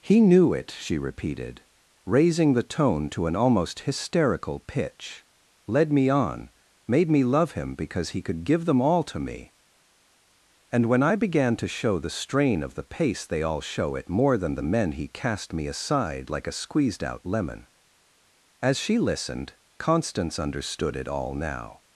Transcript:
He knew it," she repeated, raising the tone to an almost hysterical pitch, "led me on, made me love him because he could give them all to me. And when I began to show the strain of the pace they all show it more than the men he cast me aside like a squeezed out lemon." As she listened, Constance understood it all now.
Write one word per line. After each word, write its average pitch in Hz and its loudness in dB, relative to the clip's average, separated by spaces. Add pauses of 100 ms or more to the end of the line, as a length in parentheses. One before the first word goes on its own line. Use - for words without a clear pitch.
He 208 6
knew 180 8
it," 67 -4
she - -4
repeated, 65 -6 (440)
raising 156 4
the 120 2
tone 80 0
to 85 -2
an 82 0
almost 104 2
hysterical 113 -2
pitch, - -8 (440)
"led 147 2
me 135 4
on, 76 0 (380)
made 156 2
me 147 4
love 143 2
him 67 -6
because 82 -4
he 92 -6
could 85 -4
give 165 0
them 139 4
all 160 2
to - -8
me. 62 -10 (1200)
And 120 4
when 123 4
I 170 4
began 160 2
to 98 -4
show 98 0
the 78 -6
strain 127 0
of 67 -8
the - -10
pace - -4
they 78 -2
all 80 -2
show 73 -4
it 67 -10
more 123 2
than 82 -2
the 65 -6
men 87 0
he 71 -8
cast - -6
me 78 -4
aside 71 -4
like 73 -4
a - -8
squeezed 139 -2
out 62 -6
lemon." 82 -6 (920)
As 127 0
she 220 0
listened, 69 -2 (240)
Constance 110 0
understood 71 -4
it 65 -6
all 67 -6
now. 65 -8 (140)